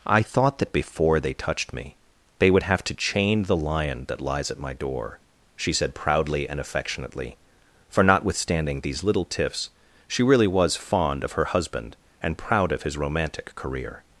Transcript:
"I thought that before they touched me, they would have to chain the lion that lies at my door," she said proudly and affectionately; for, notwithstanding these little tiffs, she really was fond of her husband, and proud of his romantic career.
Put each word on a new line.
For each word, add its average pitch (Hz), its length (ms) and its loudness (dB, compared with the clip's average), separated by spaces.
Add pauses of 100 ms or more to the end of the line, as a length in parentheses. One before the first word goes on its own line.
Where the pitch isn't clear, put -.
"I 107 160 4
thought 131 340 2
that - 160 -4
before 80 460 2
they 69 160 -4
touched - 380 -6
me, - 220 -10 (440)
they 95 100 8
would 92 140 6
have 92 220 0
to - 100 -4
chain 101 500 0
the 92 100 2
lion 76 520 -2
that - 140 -8
lies 69 280 -4
at - 100 -8
my 67 140 -6
door," 65 460 -6 (360)
she - 160 -2
said 71 220 -2
proudly 73 560 0
and 71 100 -6
affectionately; 67 800 -6 (500)
for, - 160 2
notwithstanding 85 800 2
these 73 220 -6
little 98 220 2
tiffs, - 440 -4 (380)
she - 160 0
really 123 240 6
was 90 280 4
fond 73 480 0
of - 100 -6
her 78 120 0
husband, 62 520 -4 (220)
and 82 160 -2
proud 95 360 0
of 73 100 -2
his 73 160 -6
romantic 76 560 -4
career. 65 500 -8 (160)